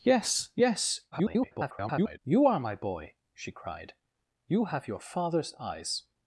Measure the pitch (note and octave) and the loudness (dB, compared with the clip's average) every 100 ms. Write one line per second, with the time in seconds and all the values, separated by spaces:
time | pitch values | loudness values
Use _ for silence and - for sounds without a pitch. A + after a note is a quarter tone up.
0 | B3 B3+ - - - - B3 G#3 - - | 6 4 4 -4 -4 2 2 2 -2 -4
1 | _ - - A3+ C4 - C3+ - G#2 C#3 | _ -2 0 2 -2 -4 -6 -4 -4 0
2 | G3+ - B2 G#3 C#4+ F#3+ A#2 G2+ G#2 F2 | -2 -4 2 6 6 4 -2 -4 -6 -6
3 | D#2 _ _ - - - - D#2+ E2+ _ | -10 _ _ -14 -14 -12 -12 -12 -14 _
4 | _ _ _ _ _ F#3+ G3+ C#3+ - F#2+ | _ _ _ _ _ 0 0 -4 -6 -10
5 | - F#3 E3+ E3 C#3+ - G#2 D#3+ E3 - | -6 -4 0 0 -2 -8 -8 -8 -6 -8
6 | _ _ | _ _